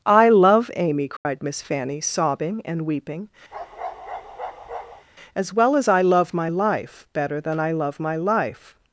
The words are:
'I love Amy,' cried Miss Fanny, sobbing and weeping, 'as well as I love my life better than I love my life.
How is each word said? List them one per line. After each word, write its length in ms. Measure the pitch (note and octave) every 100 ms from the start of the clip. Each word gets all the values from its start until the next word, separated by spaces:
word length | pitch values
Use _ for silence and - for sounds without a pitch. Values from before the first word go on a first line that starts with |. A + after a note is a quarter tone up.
'I 260 | - G#3 A#3
love 420 | G#3+ F#3 G#3+ A#3
Amy,' 320 | - F3 D3 C#3+
cried 380 | - D3 C3+
Miss 180 | C#3+ C#3+
Fanny, 380 | - C#3+ B2+ D3
sobbing 640 | - - D#3+ C#3 D#3 A3
and 220 | F3+ E3 D#3
weeping, 420 | D3 - D#3 G#3+ _ - - - - - - - - - - - - - - - - _ - - -
'as 180 | F#3+
well 220 | G#3+ A#3+ C#4+
as 100 | A3+
I 160 | F#3
love 320 | F#3 F3+ F3
my 160 | E3+ E3
life 560 | F3 G#3 D3 - - _
better 300 | D#3 C#3+ D3
than 180 | D#3+ D#3+
I 120 | D#3+
love 280 | D#3+ C#3+ -
my 160 | D#3 D#3+
life. 600 | F#3 A3 B2+ - - _ _